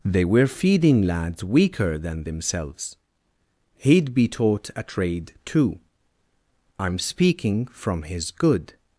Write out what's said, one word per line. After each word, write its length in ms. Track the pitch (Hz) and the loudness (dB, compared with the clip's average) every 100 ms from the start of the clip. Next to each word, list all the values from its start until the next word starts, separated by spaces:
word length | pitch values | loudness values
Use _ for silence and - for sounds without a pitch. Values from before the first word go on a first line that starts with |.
They 220 | 101 92 | 0 0
were 220 | 87 113 135 | 4 4 2
feeding 560 | - 185 196 160 123 | 2 2 4 6 4
lads 400 | 90 85 82 85 | 2 0 -4 -6
weaker 540 | 92 131 190 - 95 78 | 0 2 2 0 -4 -4
than 260 | 82 80 | -6 -8
themselves. 720 | 80 80 - 90 76 - - - _ _ _ _ _ _ _ _ | -8 -8 -6 -6 -8 -12 -16 -16 _ _ _ _ _ _ _ _
He'd 380 | 131 175 143 | 4 4 4
be 140 | 127 117 | 0 0
taught 420 | - 110 104 - - | 2 0 0 -6 -14
a 60 | |
trade 520 | - - 90 87 82 _ | -10 -4 -4 -4 -8 _
too. 360 | - 160 120 - _ _ _ _ _ _ _ _ _ - | -4 0 0 -2 _ _ _ _ _ _ _ _ _ -8
I'm 200 | 95 92 | -4 -4
speaking 720 | - - 180 170 110 104 127 | -6 0 0 2 -2 -4 -6
from 360 | - - 87 | -8 -6 -6
his 280 | 78 87 80 | -6 -10 -10
good. 420 | _ 165 101 - _ _ | _ 0 0 -4 _ _